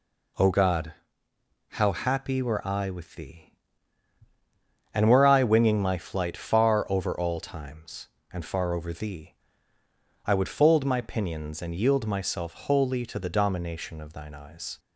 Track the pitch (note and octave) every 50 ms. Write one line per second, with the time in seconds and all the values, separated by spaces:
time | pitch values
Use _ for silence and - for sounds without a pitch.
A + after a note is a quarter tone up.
0 | _ _ _ _ _ _ _ - F#2+ G2 F2+ G2+ F#2+ F#2 F2+ E2 D2+ D#2 - _
1 | _ _ _ _ _ _ _ _ _ _ _ _ _ _ - - G#2+ G2+ F#2 -
2 | - B2+ C3+ C3+ - - C3 C3 B2+ B2 A2 - - G2 G2 G2+ G2 F#2+ F#2 F2+
3 | E2 _ - F2 D#2 C#2 D2+ E2+ - _ _ _ _ _ _ _ _ _ _ _
4 | _ _ _ _ - _ _ _ _ _ _ _ _ _ _ _ _ _ - A2
5 | G#2+ G#2+ A#2+ C3+ C#3 C#3 C#3 C3+ C3 G#2+ A2 A2+ A#2 A2 G#2+ G#2 G2+ F#2+ F#2 F2+
6 | - - - F#2+ F2+ F2+ - - - - - A2 A2+ A2+ A2 G#2+ - - F#2+ F#2+
7 | F2+ G2 - - F2 F2 E2+ E2 - - - D#2+ D2 C#2+ D2+ D#2+ E2 - - -
8 | - _ _ _ _ _ - F2 D#2+ - - F#2+ F#2 F2 F2 E2+ D#2+ E2+ E2+ -
9 | A2 G#2+ F#2+ D#2 D#2 - _ _ _ _ _ _ _ _ _ _ _ _ _ _
10 | _ _ _ _ _ - G#2 F#2+ F#2+ - - - D3 D#3+ E3 D3+ C3 C#3 B2+ B2
11 | A#2 - - A#2 G#2 F2 E2 D#2 D#2 D2+ D#2 - E2+ E2+ E2+ F2 G#2+ C3+ C#3 C3
12 | A2+ G#2 G#2 G2 F#2+ - - F#2+ E2+ E2 - - - - C#3+ C#3 C#3 B2+ C3 B2+
13 | A#2+ - - G2+ F#2+ F2 E2 G#2 G2+ G2+ F#2+ F2 F2 E2+ E2 D#2+ - - E2 D#2
14 | D2+ D2+ D2+ D#2 D2 D2+ D2 D2 D2 D2+ D#2+ E2 - - - - _ _ _